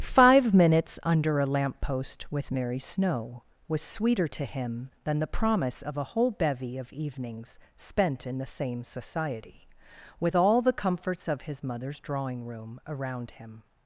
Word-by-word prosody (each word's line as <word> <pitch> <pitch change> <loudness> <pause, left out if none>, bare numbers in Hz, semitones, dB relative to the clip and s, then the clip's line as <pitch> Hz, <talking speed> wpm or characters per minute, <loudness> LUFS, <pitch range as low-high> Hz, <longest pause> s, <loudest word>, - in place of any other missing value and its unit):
Five 255 -3 +8
minutes 165 -3 +6
under 155 -3 +2
a 140 - +3
lamp 140 -1 -1
post 130 -1 -5
with 145 -3 -4
Mary 125 -1 -2
Snow 125 - -2 0.2
was 155 -2 -1
sweeter 225 0 +1
to 140 - -4
him 125 -1 -6 0.2
than 150 0 0
the 155 - -1
promise 215 - 0
of 145 +1 -7
a 145 - -2
whole 235 - +1
bevy 130 - -2
of 130 -2 -9
evenings 130 -6 -8 0.2
spent 145 -11 -1
in 130 +1 -5
the 135 - -5
same 125 -3 -4
society, 125 -1 -6 0.5
with 170 +1 0
all 200 +7 +6
the 255 +1 +4
comforts 180 -4 -3
of 150 -4 -2
his 145 -3 -9
mother's 130 +3 -6
drawing 135 -5 -5
room 115 0 -12
around 130 -5 -6
him. 110 -1 -18
140 Hz, 165 wpm, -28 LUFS, 125-170 Hz, 0.5 s, Five